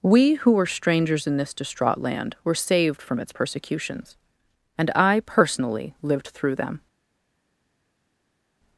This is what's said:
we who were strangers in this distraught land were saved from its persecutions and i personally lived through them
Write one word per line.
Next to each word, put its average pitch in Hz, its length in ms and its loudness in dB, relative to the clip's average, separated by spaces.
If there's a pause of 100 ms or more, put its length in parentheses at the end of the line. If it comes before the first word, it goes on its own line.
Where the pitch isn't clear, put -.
we 262 340 6
who 254 160 4
were 196 140 4
strangers 165 600 0
in 143 100 0
this 143 160 -4
distraught - 460 -2
land - 440 -6
were 165 120 0
saved 165 480 0
from 123 180 -4
its 123 120 -10
persecutions - 880 -8 (600)
and 160 180 -2
i 196 260 4
personally 131 800 0
lived 143 260 -2
through 139 280 -4
them 135 260 -8 (2000)